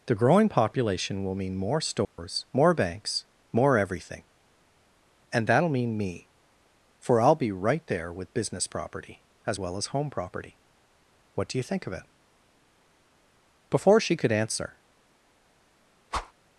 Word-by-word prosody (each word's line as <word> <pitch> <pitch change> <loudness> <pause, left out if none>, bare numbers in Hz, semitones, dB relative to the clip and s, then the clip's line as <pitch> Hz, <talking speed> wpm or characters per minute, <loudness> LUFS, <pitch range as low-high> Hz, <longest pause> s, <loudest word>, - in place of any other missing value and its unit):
The 125 - +2
growing 190 - +6
population 100 - 0
will 95 0 -4
mean 95 -1 -5
more 95 +12 -1
stores, 95 - -3
more 160 +8 +6
banks, 95 - -2 0.3
more 130 +3 +5
everything. 95 -4 -4 1.1
And 120 -2 +1
that'll 115 +10 +5
mean 120 -6 -1
me, 95 -5 -7 0.7
for 120 -2 +3
I'll 155 +6 +8
be 125 -8 -2
right 110 - -1
there 85 +1 -4
with 95 0 -12
business - - -2
property - - -11 0.2
as - - -2
well 90 -2 -6
as 100 - -3
home 140 +1 -3
property. 90 -7 -9 0.8
What - - -4
do 130 - -5
you 130 - -1
think 195 - -5
of - - -7
it?" - - -10 1.7
Before 205 +4 +7
she 170 -5 +1
could 130 -7 0
answer 110 +1 -2
115 Hz, 135 wpm, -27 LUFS, 95-145 Hz, 1.7 s, I'll